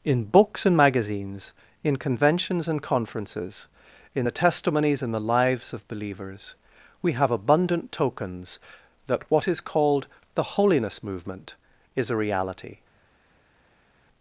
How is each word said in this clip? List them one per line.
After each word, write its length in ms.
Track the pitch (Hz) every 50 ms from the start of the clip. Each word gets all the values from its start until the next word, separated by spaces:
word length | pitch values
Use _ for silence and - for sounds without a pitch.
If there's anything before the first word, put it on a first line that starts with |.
| _
In 200 | 160 131 123 110
books 420 | 101 - 185 208 - - - -
and 100 | 202 175
magazines, 760 | 160 143 139 127 127 107 104 107 101 98 95 98 98 - - _ _ _ _ _ _ -
in 140 | 156 139
conventions 680 | 131 - 143 123 113 147 147 165 175 - - 180 175 147
and 140 | 170 156 147
conferences, 840 | - - 147 123 113 - - 117 104 - - 95 90 95 - - - _ _ _ _ - - - - - _
in 100 | 139 120
the 80 | 120
testimonies 720 | - - 170 175 - - - 175 147 151 151 151 143 131
and 120 | 131 117 113
the 60 | 110
lives 540 | 107 110 117 123 127 127 127 120 - - -
of 120 | 107 _ _
believers, 680 | 113 104 104 101 98 95 98 95 98 101 - - - _ _ _ _ - - - _ _
we 100 | - 175 131
have 180 | 120 143 117
abundant 600 | 120 101 98 120 147 170 180 170 175 170 - -
tokens 680 | - - 156 123 - - 110 92 90 90 90 - - - - - - - _ _ _ _ _
that 180 | - 123 - -
what 180 | _ 156 151 -
is 140 | 202 175 -
called 480 | - - - 160 147 147 143 139 - - - _ _ _ _
the 200 | - 143 - -
Holiness 480 | - 202 202 175 135 110 98 - - -
movement 520 | 104 95 90 85 95 92 95 - - - _ _ _ _ _ _ _ _
is 120 | 135 120 107
a 60 | 120
reality. 640 | 110 107 104 101 95 92 92 92 - - - - _ _ _ _ _ _ _ _ _ _ _ _ _ _ _ _ _ _ _ _ _ _ _ _ _ _ _ _ _